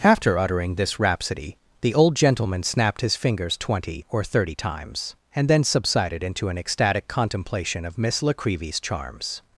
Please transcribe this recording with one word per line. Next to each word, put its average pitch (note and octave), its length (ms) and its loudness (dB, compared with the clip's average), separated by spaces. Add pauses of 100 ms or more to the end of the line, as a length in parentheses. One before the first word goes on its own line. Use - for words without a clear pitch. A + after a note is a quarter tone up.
After F#3+ 360 6
uttering F2+ 360 0
this F#2+ 240 -2
rhapsody, F2 580 -2 (240)
the A#2+ 120 2
old D#3 220 6
gentleman A#2 480 2
snapped A2 380 0
his A2 140 0
fingers F#2 400 -2
twenty F2+ 540 -4
or G#2+ 140 -2
thirty F2+ 320 0
times, - 600 -8 (200)
and C#3+ 120 2
then D#3 160 6
subsided F2 600 0
into F#2 260 -2
an F2+ 80 -4
ecstatic G2+ 500 0
contemplation F#2+ 760 -4
of E2+ 140 -8
Miss A2+ 240 0
La D3 100 2
Creevy's E2 460 -2
charms. - 640 -8 (160)